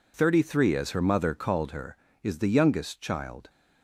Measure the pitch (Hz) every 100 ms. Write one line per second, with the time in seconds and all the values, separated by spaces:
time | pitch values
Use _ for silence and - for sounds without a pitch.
0 | _ - 156 170 - 143 120 69 71 92
1 | 90 101 82 73 - 87 76 73 65 -
2 | _ _ 110 76 104 123 156 90 71 -
3 | - 82 65 62 - _ _ _